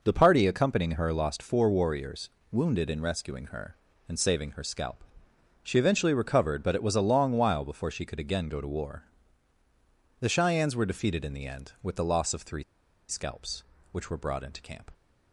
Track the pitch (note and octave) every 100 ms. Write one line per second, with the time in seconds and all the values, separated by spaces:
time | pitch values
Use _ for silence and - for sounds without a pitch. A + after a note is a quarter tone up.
0 | - - E3+ D#3+ G2 F2+ C#3 G#2+ E2+ D#2+
1 | E2 D#2+ D2+ - - A#2+ A2+ F#2+ E2+ C#2+
2 | C2+ - - _ _ A2 E3 G2 D#2 D#2
3 | E2 E2 - C2 C#2 A#1 G1+ - _ _
4 | - E2+ - E2 D2 - D2 - D2 -
5 | - - _ _ _ _ - B2+ C#3+ G#3
6 | E3+ C3+ A2+ C#3 D#2 D2 F2+ F2+ G#2+ G#2
7 | G2+ C3 C#3 A#2 A#2 D#2 C#2 - E2 -
8 | - - D2 F#2+ D#2+ D2 C#2+ D2+ C#2+ D2
9 | _ _ _ _ _ _ _ _ _ _
10 | _ _ A#2+ - F3 E3 D3+ A#2+ G2+ F#2
11 | A2 E2 D2 C#2 C2+ C2+ - - F#2+ -
12 | E2+ E2 D#2+ - - D#2 - _ _ _
13 | - - C#2+ - - - - _ _ F#2
14 | - D#2 D2 C2+ C2 - - - - -
15 | _ _ _